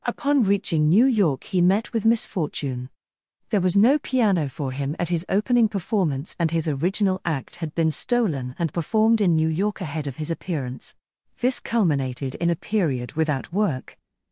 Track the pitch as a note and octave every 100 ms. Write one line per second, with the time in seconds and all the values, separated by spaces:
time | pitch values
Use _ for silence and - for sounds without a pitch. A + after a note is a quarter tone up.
0 | - - C#4 D4 G3 G3 - D#3 D3+ F#3+
1 | C4 A3 E3+ C3+ - F#3 F3 G3+ - A3+
2 | G#3+ A#3 - F#3+ D3+ - C#3 B2 B2+ _
3 | _ _ _ _ _ G3+ F3+ F#3+ A3+ D4
4 | - C4 A3 F#3 C#3+ - C3+ C3 C#3 -
5 | E3+ E3+ - F#3+ - A#3+ A3 G3 - G#3+
6 | E3+ C3+ - - E3 E3 D#3 C#3 F3 -
7 | G3+ F#3 - C#3+ - - D#3 - D#3+ -
8 | - A#3+ A3 C3+ B2+ - E3 - D#3 G#3+
9 | A3 A3+ F#3+ D#3+ D#3+ D#3+ G#3 - D#3 D3+
10 | C#3 C3 D3+ E3 - D3 B2+ C3 - -
11 | _ _ _ _ B3+ C4 - A#3 F3+ C#3
12 | C3 B2+ C3+ - F3 E3+ - G#3+ E3 B2+
13 | A#2+ D#3 D#3 C3+ - F3+ G3+ B2+ - -
14 | _ _ _